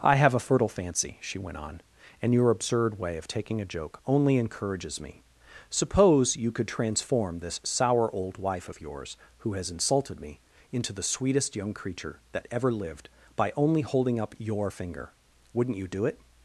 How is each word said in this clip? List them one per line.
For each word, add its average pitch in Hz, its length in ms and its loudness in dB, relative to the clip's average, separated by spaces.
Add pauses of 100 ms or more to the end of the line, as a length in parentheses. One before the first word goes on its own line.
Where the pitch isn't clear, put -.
"I 143 120 6
have 139 180 6
a 123 60 2
fertile 117 320 4
fancy," - 500 -4
she - 180 -10
went 85 200 -8
on, 76 240 -10 (400)
"and 120 100 2
your 120 180 6
absurd 113 480 0
way 85 200 -4
of 78 100 -10
taking 110 320 -4
a 98 80 -6
joke 80 380 -10
only 139 320 4
encourages 98 600 -4
me! - 260 -14 (440)
Suppose 151 720 4
you 113 140 0
could 110 160 -2
transform 107 720 0
this 85 240 -8
sour 123 460 2
old 95 280 -6
wife 92 320 -4
of 85 120 -12
yours, 71 380 -12 (200)
who 107 160 -4
has 90 180 -4
insulted 95 480 0
me, 76 200 -14 (320)
into 117 220 -4
the 98 80 -8
sweetest 135 540 0
young 101 180 -4
creature - 480 -10 (100)
that - 200 -8
ever 120 200 2
lived 92 380 -6 (260)
by 104 200 2
only 151 260 4
holding 127 380 2
up - 180 -4
your 104 320 -2
finger, 85 460 -8 (400)
wouldn't 120 240 2
you 95 100 -6
do 95 160 -2
it?" 143 160 -2 (240)